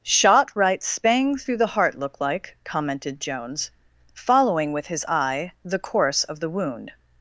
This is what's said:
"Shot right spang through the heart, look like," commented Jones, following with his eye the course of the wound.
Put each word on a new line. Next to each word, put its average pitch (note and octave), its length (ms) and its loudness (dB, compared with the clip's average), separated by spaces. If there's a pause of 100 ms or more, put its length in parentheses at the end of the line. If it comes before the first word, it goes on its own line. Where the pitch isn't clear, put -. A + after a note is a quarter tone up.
"Shot A#3 520 4
right F#3+ 260 2
spang C4 560 0
through B3+ 200 -4
the A3 100 2
heart, F#3 260 2
look C#3 260 -8
like," C#3+ 440 -4
commented C#3+ 560 -4
Jones, C3 500 -8 (460)
following G3+ 560 4
with D3 160 -4
his D#3+ 200 -6
eye D3 460 -2 (120)
the F#3 140 -2
course C#3+ 460 0
of D#3 140 -10
the D#3+ 120 -4
wound. D3+ 400 -6 (300)